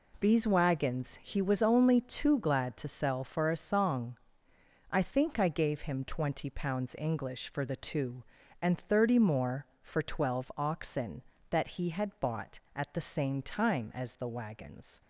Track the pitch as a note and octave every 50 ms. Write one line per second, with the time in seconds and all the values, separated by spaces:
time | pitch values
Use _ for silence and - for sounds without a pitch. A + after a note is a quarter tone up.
0 | _ _ - - - G#3 A3+ A#3 - A3 G3 F3+ F3 F3 F3 D3+ - B2+ B2 B2+
1 | B2+ - - - - - - G3 F#3+ F#3 G#3 G3 A3+ A3 A#3 B3 B3+ B3+ B3 B3
2 | B3 - - - - C#4+ D4+ A#3+ - D#3 C#3+ C3+ B2+ B2 A#2+ - - C#3+ - -
3 | D3+ C#3 C3 B2+ C3+ - - E3 D#3 D#3+ E3 D#3+ - - G#3 G3+ G3+ F3+ C#3+ B2+
4 | A#2 A#2+ B2 _ _ _ _ _ _ _ _ _ _ _ _ _ _ - - F#3
5 | F3+ - - C#4 D4 E4 - - G3 F3 D3+ - D#3+ D3 D3+ C#3+ - D#3 C3+ C3
6 | C3+ - - - D#3 C#3+ C#3+ - - C#3 _ - - C#3 C3 C3 B2+ - - -
7 | D3+ D#3 E3 D3+ C#3+ B2+ C3 - - - - D3 C#3 A#2+ C3+ - - - - D3+
8 | C3+ B2 B2 B2+ - - _ _ - _ - - - F3+ F3+ - - - G#3 G#3+
9 | A3+ A3+ B3 B3 A3+ F#3 D3 C3 B2+ B2 B2+ C#3+ - _ _ _ _ - - D#3+
10 | D3+ - - - D3+ B2+ B2 B2+ B2+ - - - D3 D3+ D#3 - - - - C#3+
11 | A#2+ G2+ D2+ - - - _ _ _ _ - D#3+ - - - - F3 F3 D#3+ F3+
12 | G#3+ G3+ _ _ - B2 A#2 G#2+ G2 - - - _ _ _ - D3 _ - E3+
13 | - - - D#3 C#3+ C3+ C3+ C#3 - - - - A3 A#3 F#3 C3 A2 - - B2+
14 | B2+ A#2 - _ B2+ A#2+ A2+ B2 A2 G#2+ A2 - - C#2 C#2+ - - - - -
15 | _